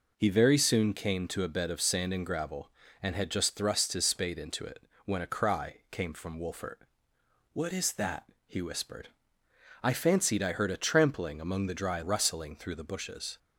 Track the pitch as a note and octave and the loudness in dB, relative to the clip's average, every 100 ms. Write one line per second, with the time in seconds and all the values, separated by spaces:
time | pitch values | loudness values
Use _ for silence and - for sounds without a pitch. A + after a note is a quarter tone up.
0 | _ _ G#2+ G2 B2 C#3+ - A#2 G#2+ G2 | _ _ 4 8 8 8 6 4 4 0
1 | G#2 F#2+ F2+ G2 F2+ F2+ F2 E2+ - F#2 | -2 -2 -2 -2 -2 -2 -2 0 0 0
2 | F#2 F#2 F2+ E2+ D2+ C#2+ - _ - - | 0 -2 -2 -4 -4 -8 -12 _ -20 -6
3 | G2 F2+ F#2 G2+ - - G#2 G2+ - F#2 | -4 -2 -2 0 0 2 0 2 0 0
4 | - - F2+ D#2+ D#2 - - - _ _ | 0 0 -2 -4 -6 -8 -8 -12 _ _
5 | - F#2+ F2 - G#2+ F2+ D2+ - _ - | -4 -2 -2 0 2 2 -2 -12 _ -6
6 | F2 D#2+ E2+ D#2+ E2 - - - _ _ | -6 -6 -10 -6 -6 -6 -12 -12 _ _
7 | _ _ _ _ _ - E3+ F#3 - - | _ _ _ _ _ -6 -4 -2 -2 -2
8 | F#2 E2+ - _ _ G2 E2+ - - - | -4 -4 -12 _ _ -6 -4 -6 -6 -10
9 | - _ _ _ _ _ - - B2+ B2 | -16 _ _ _ _ _ -20 -2 -2 2
10 | E3 F#3+ - G2+ F#2 E2+ G2+ F#2 - D#3+ | 4 4 4 2 0 0 0 0 4 6
11 | D3+ C3+ E2 D2+ E2 F#2+ G2 F2+ F#2+ F2 | 6 2 -6 -4 -2 0 0 0 -2 -2
12 | E2 G#2 - E2 D2+ D2+ - D#2 D2+ F#2 | 0 2 2 -2 -10 -10 -8 -8 -6 -8
13 | - - - - _ | -8 -8 -10 -12 _